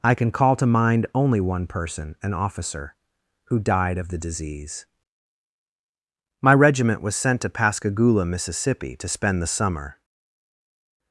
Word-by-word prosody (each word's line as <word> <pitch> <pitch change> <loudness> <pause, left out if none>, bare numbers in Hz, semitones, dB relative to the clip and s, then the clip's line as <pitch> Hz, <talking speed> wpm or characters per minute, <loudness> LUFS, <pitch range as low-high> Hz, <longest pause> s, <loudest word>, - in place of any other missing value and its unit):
I 120 +1 +5
can 120 -2 -1
call 130 +2 +4
to 130 - -1
mind 115 -1 +3
only 130 -4 +2
one 90 -1 -3
person, 85 -3 -8
an 100 +1 -3
officer, 95 -2 -6 0.5
who 120 - -1
died 90 -3 0
of 90 -1 -7
the 90 -2 -7
disease. 80 -3 -9 1.5
My 135 +1 +8
regiment 130 -8 +4
was 105 -1 -2
sent 125 -2 +1
to - - -3
Pascagoula, 105 -1 +1
Mississippi, 90 - -4
to - - -10
spend 95 -4 -1
the - - -4
summer. 80 -10 -3
100 Hz, 140 wpm, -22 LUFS, 85-120 Hz, 1.5 s, My